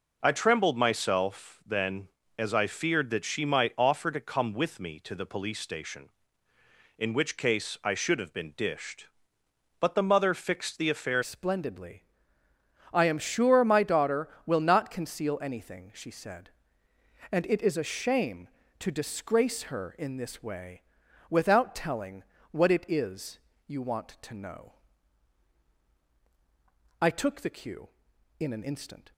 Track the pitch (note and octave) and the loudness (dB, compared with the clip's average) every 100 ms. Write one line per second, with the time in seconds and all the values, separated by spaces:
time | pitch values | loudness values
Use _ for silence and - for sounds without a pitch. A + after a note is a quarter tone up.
0 | _ _ C3+ D3 A3 A#3 F#3+ A#2+ A#2+ G#2+ | _ _ 0 2 4 4 4 4 2 2
1 | - F#2+ F#2+ - - - - G#2 F#2+ G2 | 2 2 0 -4 -20 -20 -4 -2 -2 -4
2 | F#2 _ _ - A2 A2 G#2 - D#3+ D#3+ | -10 _ _ -6 0 0 0 -2 0 0
3 | C3 A2+ - - D3 C#3+ A#2 - B2+ D3 | 0 -2 -2 -4 2 2 2 2 2 2
4 | E3 C#3+ - C3+ A#2 G#2 D#3+ - F2 D#2 | -4 -6 -4 -2 -2 -2 -4 -4 -12 -10
5 | - F#2 F#2 G#2 G#2 G2+ - D#2+ D2+ C#2+ | -12 -8 -6 -6 -6 -6 -8 -10 -10 -14
6 | C#2 _ _ _ _ _ _ _ _ _ | -16 _ _ _ _ _ _ _ _ _
7 | A2+ A#2 D#3 - B2 G#2+ - - G#2 F#2+ | 0 0 0 0 2 2 -2 -6 -2 -2
8 | - D#3+ F2+ F#2+ D#2+ - G#2 D2+ - - | 0 0 -2 -8 -10 -4 -4 -4 -12 -14
9 | - _ _ _ _ _ _ _ F3 G3+ | -20 _ _ _ _ _ _ _ 0 2
10 | G3 G3 F#3+ F3 - F3 - - D#3+ D3 | 4 4 4 0 -2 -4 -4 -2 -2 0
11 | C#3 B2+ B2 - F3+ F#3+ D3 F#2+ F2+ G2+ | 0 -2 -2 -6 -4 -4 -6 -10 -16 -18
12 | _ _ _ _ _ _ _ _ - E3+ | _ _ _ _ _ _ _ _ -4 2
13 | E3+ D#3 - - A#3+ B3+ A#3 G#3 G#3 E3 | 2 0 -4 2 6 8 8 4 6 4
14 | C#3+ C#3 D#3+ - - D#3+ D#3+ F#3+ A3+ - | 4 0 -4 -12 0 2 6 4 4 -8
15 | D#3+ - D3+ C#3+ C#3+ A#2+ - F#2 F#2 - | -8 -4 -2 -2 -4 -8 -10 -16 -16 -16
16 | B2 - A2+ F2 - _ _ _ _ _ | -16 -14 -14 -14 -16 _ _ _ _ _
17 | _ _ - F#3 E3 G#3 G#3+ D#3 D3 - | _ _ -2 -2 0 2 2 0 -4 -4
18 | - C4 D3+ F2 F2+ _ _ _ F#3+ D3 | 0 0 0 -6 -18 _ _ _ -6 -4
19 | C#3+ - - A3+ B3 - - A#2+ F2+ - | -6 -8 2 2 4 -2 -8 -8 -8 -8
20 | C#3 C3 A#2+ - A#2 F#2 F2+ F2+ _ _ | -8 -6 -8 -10 -10 -8 -10 -16 _ _
21 | _ _ _ E3 E3 G#3 B3+ - E3 A#2+ | _ _ _ 2 6 4 4 -6 -4 -4
22 | F#2+ F#2+ - _ _ D3+ F3+ F3 - D#3+ | -6 -12 -20 _ _ 2 4 4 2 -2
23 | G#2+ G2 - - _ _ - C#3+ B2 A2+ | -2 -8 -14 -16 _ _ -10 -8 -4 -6
24 | - - - G#2+ G2 - - _ _ _ | -6 -20 -16 -12 -12 -14 -18 _ _ _
25 | _ _ _ _ _ _ _ _ _ _ | _ _ _ _ _ _ _ _ _ _
26 | _ _ _ _ _ _ _ _ _ _ | _ _ _ _ _ _ _ _ _ _
27 | E3+ E3 C#4+ C#4+ E3+ - - - - _ | 0 2 -2 -2 -8 -8 -12 -12 -14 _
28 | _ _ _ _ D3+ A2 C3 C#3+ - - | _ _ _ _ -6 -4 -6 -8 -10 -18
29 | - | -20